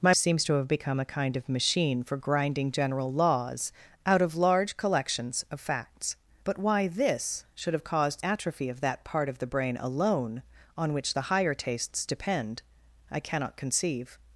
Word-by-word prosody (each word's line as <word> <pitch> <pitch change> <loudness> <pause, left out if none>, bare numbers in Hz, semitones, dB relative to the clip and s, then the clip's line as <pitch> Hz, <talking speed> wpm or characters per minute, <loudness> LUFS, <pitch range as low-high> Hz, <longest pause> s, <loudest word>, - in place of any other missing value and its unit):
My 185 0 +9
seems 165 -3 +5
to 155 - +3
have 135 -2 +2
become 140 -3 0
a 135 - -1
kind 135 -1 -2
of 130 0 -5
machine 130 +1 +3
for 140 +3 -4
grinding 140 0 +1
general 135 -1 0
laws 140 - +2 0.4
out 190 -1 +7
of 175 -3 +3
large 185 +3 +4
collections 135 - 0
of - - -7
facts, - - -3 0.3
but 195 -1 -2
why 205 -1 +3
this 275 - 0
should 170 -2 -4
have 160 - -1
caused 145 -2 0
atrophy 170 -8 -2
of 125 +1 -8
that 135 -3 -1
part 150 -3 -1
of 130 -2 -7
the 125 - -4
brain 130 -1 -1
alone, 130 - 0 0.3
on 160 -2 -1
which 140 -2 0
the 135 +7 -2
higher 185 -6 +4
tastes 120 -3 -2
depend, 145 - -3 0.5
I - - -4
cannot - - -3
conceive. 130 - -1
145 Hz, 175 wpm, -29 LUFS, 130-175 Hz, 0.5 s, My